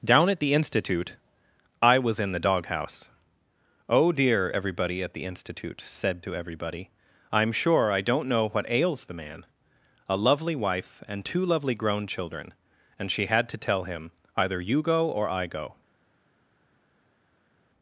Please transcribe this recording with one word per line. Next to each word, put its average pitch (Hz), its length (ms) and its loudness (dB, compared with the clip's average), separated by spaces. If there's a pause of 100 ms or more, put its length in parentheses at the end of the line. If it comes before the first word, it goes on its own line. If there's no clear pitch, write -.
Down 147 260 6
at 196 100 0
the 143 160 2
Institute, 101 600 0 (640)
I 123 200 6
was 117 200 0
in 98 120 0
the 90 80 -2
doghouse. 87 720 -2 (760)
"Oh, 147 240 4
dear," 123 380 2
everybody 92 540 -2
at 90 100 -6
the 73 120 -8
Institute - 600 -8
said 90 380 -4
to 92 120 -6
everybody, 85 560 -8 (440)
"I'm 110 180 2
sure 131 400 2
I 98 80 2
don't 127 300 0
know 113 180 2
what 101 220 -2
ails 143 360 0
the - 80 -12
man. 80 320 -12 (600)
A 98 80 2
lovely 147 400 2
wife 95 500 -4
and 101 200 -8
two 185 200 0
lovely 143 300 0
grown 104 320 0
children 82 460 -8 (440)
and 101 140 -4
she 104 140 0
had 113 240 2
to - 80 -8
tell 95 260 -2
him 85 280 -8 (260)
'either 92 240 0
you 123 200 0
go 165 300 0
or 104 160 -2
I 90 200 -2
go.' 78 280 -8 (2000)